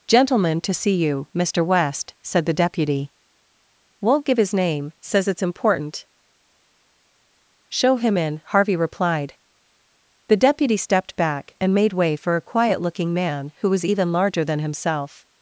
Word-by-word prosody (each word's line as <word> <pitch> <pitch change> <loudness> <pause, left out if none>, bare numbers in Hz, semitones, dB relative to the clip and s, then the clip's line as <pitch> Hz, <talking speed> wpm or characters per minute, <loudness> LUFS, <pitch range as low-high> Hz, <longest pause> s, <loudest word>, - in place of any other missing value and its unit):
"Gentleman 230 - +4
to 190 - -2
see 195 +2 +1
you, 150 -5 -1
Mister 175 -1 0
West," 165 -5 0
said 175 -4 0
the 165 - 0
deputy. 150 -5 -1 0.9
"Won't 275 +7 +2
give 260 -3 +1
his 210 -4 +2
name. 160 -6 -1
Says 200 -1 0
it's 195 0 -2
important." 175 -4 -1 1.6
"Show 255 +1 +3
him 230 -5 +1
in," 155 -2 -2
Harvey 200 +1 +3
replied. 165 -3 -2 0.9
The 215 - +6
deputy 270 -1 +3
stepped 190 -1 0
back 155 -5 -2
and 190 +1 +2
made 210 0 +3
way 175 -4 +1
for 170 +3 -2
a 170 - -1
quiet 230 +2 0
looking 175 0 -3
man 150 -5 -3
who 200 - +1
was 190 -2 0
even 190 -2 +1
larger 180 -1 +1
than 155 -1 -2
himself. 150 -1 -4
175 Hz, 150 wpm, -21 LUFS, 155-200 Hz, 1.6 s, The